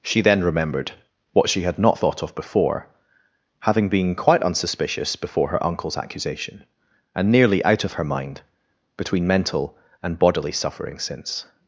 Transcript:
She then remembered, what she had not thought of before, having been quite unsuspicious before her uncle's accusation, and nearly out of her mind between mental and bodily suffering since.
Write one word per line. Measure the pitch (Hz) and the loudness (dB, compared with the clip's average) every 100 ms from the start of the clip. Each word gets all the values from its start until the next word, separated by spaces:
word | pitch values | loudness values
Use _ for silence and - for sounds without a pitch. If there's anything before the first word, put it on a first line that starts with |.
She | - 117 | 0 2
then | 104 101 | 4 4
remembered, | 87 82 80 67 69 - _ _ _ | 2 0 -2 -4 -6 -14 _ _ _
what | - - | 2 2
she | 101 | 0
had | 87 87 | -2 2
not | 107 - | 2 2
thought | 80 - | -2 -2
of | 80 | -8
before, | - - 107 76 - - _ _ _ _ _ _ _ | -8 -2 0 0 -2 -8 _ _ _ _ _ _ _
having | - 107 101 | 0 2 2
been | 98 92 | 2 0
quite | 87 - 170 | 0 2 2
unsuspicious | 90 82 85 - 73 - 71 - | 2 -2 -4 -4 -4 -4 -6 -6
before | - - 73 | -4 -2 0
her | 90 | 0
uncle's | 82 85 82 - | -2 -4 -6 -8
accusation, | - - 78 67 - - _ _ _ _ _ | -8 -8 -8 -8 -10 -14 _ _ _ _ _
and | - 101 | 0 4
nearly | 123 120 95 | 6 6 4
out | 92 107 | 2 2
of | 95 | 0
her | - | -4
mind | 76 69 67 67 _ _ _ _ _ - | -4 -4 -6 -14 _ _ _ _ _ -10
between | 95 92 87 | -2 0 2
mental | 95 90 76 69 _ _ _ | 2 0 -2 -4 _ _ _
and | 90 85 | -8 4
bodily | 87 80 73 | 4 4 -4
suffering | - 71 - 69 73 | -4 -6 -6 -12 -10
since. | - 65 - - - _ | -10 -10 -10 -12 -14 _